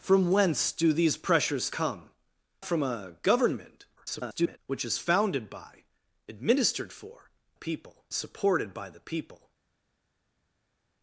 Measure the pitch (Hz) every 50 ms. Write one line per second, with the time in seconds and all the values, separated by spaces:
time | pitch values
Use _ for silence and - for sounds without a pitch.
0 | - - 190 196 185 175 180 202 202 175 151 - - - - - 165 165 151 156
1 | 170 156 - - - - 175 151 - - 151 127 - - - 160 165 143 110 90
2 | 85 - _ _ _ _ _ _ _ _ _ _ - - 175 156 143 131 120 107
3 | 98 90 85 _ - 180 233 247 262 196 135 104 80 - _ _ - _ _ _
4 | - - - 110 123 113 - - 170 - - - _ - 135 - - 117 - -
5 | - - 175 196 214 208 151 127 110 101 104 95 82 - - - _ _ _ _
6 | _ _ _ _ _ - 113 101 120 175 254 285 240 - - - 117 92 - -
7 | - 95 - - - _ _ _ _ _ _ _ - - 165 - - 90 _ _
8 | _ _ - - - 147 - - - 196 185 147 113 101 92 110 101 95 - 104
9 | _ - 165 165 - _ 90 - _ _ _ _ _ _ _ _ _ _ _ _
10 | _ _ _ _ _ _ _ _ _ _ _ _ _ _ _ _ _ _ _ _